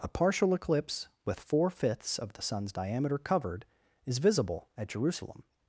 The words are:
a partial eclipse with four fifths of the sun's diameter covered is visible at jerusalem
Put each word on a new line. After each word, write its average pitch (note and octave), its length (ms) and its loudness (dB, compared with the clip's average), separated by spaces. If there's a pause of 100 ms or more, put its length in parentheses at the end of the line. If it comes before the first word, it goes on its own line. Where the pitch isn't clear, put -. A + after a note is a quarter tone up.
a - 40 -8
partial F#3+ 480 4
eclipse - 540 0 (180)
with G2 120 -2
four D#3+ 300 2
fifths - 500 -2
of G#2+ 140 -6
the - 100 -14
sun's G#2 300 -4
diameter B2 460 0
covered B2 480 -2 (400)
is B2 120 -2
visible C3 600 0
at G#2+ 100 -6
jerusalem A#2+ 560 -4 (240)